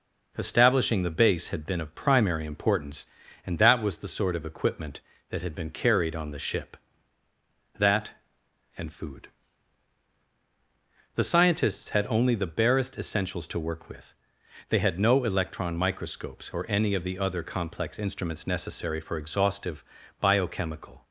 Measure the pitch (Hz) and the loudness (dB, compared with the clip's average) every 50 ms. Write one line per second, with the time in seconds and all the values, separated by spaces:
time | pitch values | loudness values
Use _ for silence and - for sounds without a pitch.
0 | _ _ _ _ _ _ _ - 104 - - 120 120 127 127 135 107 - 113 98 | _ _ _ _ _ _ _ -4 -4 0 6 6 6 8 6 4 2 2 2 2
1 | 90 87 80 82 117 110 92 82 - - - 78 76 - 92 82 80 76 _ - | 0 0 2 4 4 4 4 2 -2 -4 -6 -6 -4 -2 -2 -2 -2 -6 _ -2
2 | - 147 135 127 110 92 85 80 78 78 76 - - 110 104 87 71 71 71 - | 2 4 4 4 4 2 0 -2 -2 -6 -8 0 0 2 2 2 -2 -8 -10 -10
3 | - _ _ _ - - - - _ 95 87 80 107 117 127 120 110 104 90 - | -12 _ _ _ -20 -20 -20 -12 _ -4 2 4 6 6 6 4 0 -2 -2 -4
4 | - 95 - - 104 92 85 82 80 80 - - - 117 - - 78 76 73 - | -8 -8 -4 -2 0 0 0 -2 -4 -6 -6 0 -2 -2 0 -2 -8 -8 -10 -12
5 | _ _ _ _ _ _ - 85 90 87 78 92 82 78 - - - 120 110 98 | _ _ _ _ _ _ -6 -6 -6 -6 -6 -6 -6 -6 -6 0 0 2 2 2
6 | 85 80 76 80 78 76 73 71 - - - 82 - _ - - _ _ _ _ | 0 -2 -4 -6 -6 -6 -8 -6 -6 -4 -4 -4 -6 _ -20 -20 _ _ _ _
7 | _ _ _ _ _ _ _ _ _ _ _ _ _ _ _ - 104 101 101 110 | _ _ _ _ _ _ _ _ _ _ _ _ _ _ _ 2 4 4 4 2
8 | - - - _ _ _ _ _ _ _ _ _ _ _ _ - 85 76 - - | -2 -6 -18 _ _ _ _ _ _ _ _ _ _ _ _ -8 -8 -8 -6 -8
9 | - 76 67 65 - - _ _ _ _ _ _ _ _ _ _ _ _ _ _ | -10 -8 -8 -12 -16 -20 _ _ _ _ _ _ _ _ _ _ _ _ _ _
10 | _ _ _ _ _ _ _ _ _ _ _ _ _ _ _ _ _ _ _ _ | _ _ _ _ _ _ _ _ _ _ _ _ _ _ _ _ _ _ _ _
11 | _ _ _ - 113 - - 170 180 180 165 - - 107 - - - - - 104 | _ _ _ -2 0 4 4 6 6 6 4 4 2 0 0 -2 -8 0 0 0
12 | 104 - 110 113 123 127 120 98 98 82 - - 113 120 131 135 127 - - 110 | 0 2 2 2 4 2 2 0 -2 -2 0 2 2 4 2 2 -2 -4 -6 -8
13 | 104 - - 107 95 90 - 90 82 - - 87 80 80 82 80 - - - - | -8 -2 -2 -2 -2 0 -4 -6 -8 -4 -6 -4 -2 -2 -4 -6 -8 -16 -16 -16
14 | - - _ _ _ _ _ _ _ _ - - - _ 113 101 95 98 85 87 | -16 -20 _ _ _ _ _ _ _ _ -20 -20 -4 _ 0 2 2 0 2 4
15 | 104 113 127 139 123 110 95 95 92 - - - 95 87 82 85 92 92 92 - | 4 4 4 4 2 2 0 0 0 -2 -4 -4 -2 -2 0 2 0 0 0 -2
16 | 87 78 - - - 69 69 _ - - - 87 - - 107 104 110 104 101 92 | -6 -6 -6 -6 -8 -10 -10 _ -14 -6 -6 -6 -2 0 0 0 2 2 0 0
17 | 85 92 90 87 98 95 90 87 82 - - 92 85 82 - - 85 - - - | -2 -4 -4 -2 -2 -2 -2 -4 -6 -4 -4 -4 -4 -4 -4 -6 -6 -6 -4 -4
18 | 104 95 - - 92 82 80 - - 95 92 85 - - - - - 85 78 80 | -4 -4 -4 -4 -4 -4 -4 -4 -4 -4 -2 -2 -4 -6 -8 -6 -4 -4 -4 -4
19 | - - 85 78 76 - - 104 98 101 - - - 90 78 - _ _ - - | -4 -4 -6 -6 -4 -4 0 2 2 2 2 0 -4 -6 -8 -8 _ _ -20 -20
20 | - - _ _ - 98 101 101 92 82 - - 87 80 80 69 - - - - | -20 -20 _ _ 2 4 4 4 2 -2 -2 -4 -4 -4 -4 -8 -12 -18 -18 -20
21 | _ _ | _ _